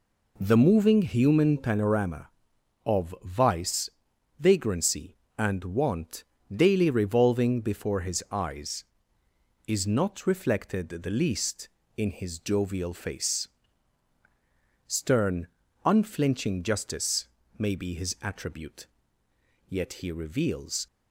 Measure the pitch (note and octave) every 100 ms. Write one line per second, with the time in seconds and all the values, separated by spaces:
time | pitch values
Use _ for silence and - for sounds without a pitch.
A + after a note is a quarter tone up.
0 | _ _ _ _ G2 A2+ C#3+ A3 G#3 A3
1 | D#3+ A#2+ C3+ D#3 D3+ C#3+ A#2+ G#2 G#2 G#2+
2 | F#2+ D2+ - _ _ _ _ _ - G2+
3 | E2+ F2 G2 F#2 B2+ E2+ - - - _
4 | _ _ _ _ D#3 F#3+ A#2+ F2 - -
5 | F2 _ _ - G#2+ F#2+ F2+ G2+ D3 E2+
6 | E2 - _ _ _ G2+ F3+ F#3+ E3+ A#2+
7 | G#2 A#2 B2 A#2+ A#2+ B2 A2 G#2 G#2 G2
8 | F#2 F2 - G2+ E2+ C#2+ C#2+ - - _
9 | _ _ _ _ _ _ - G#2+ F#2+ A2+
10 | G3 - - F#3 - G#2 - F#2+ E2+ E2+
11 | F#2 A2 E3+ A2 - - - _ _ -
12 | G#2 - F#2 E2 - G2+ G2 F#2+ F2 F2
13 | F#2+ C#2 - - - _ _ _ _ _
14 | _ _ _ _ _ _ _ _ _ -
15 | - B2 G2+ F2+ E2+ _ _ _ - G#3+
16 | G3+ - C#3+ B2+ A2 F#2 F2 G#2 - D2+
17 | - - - _ _ - G#2+ F#2+ F2+ F2
18 | F2+ - G#2 - F2 D#2+ D2 - - _
19 | _ _ _ _ _ _ _ F#2 E2+ -
20 | F#2 D#2+ D#2+ G#2+ D#3+ D2 C#2+ - - _
21 | _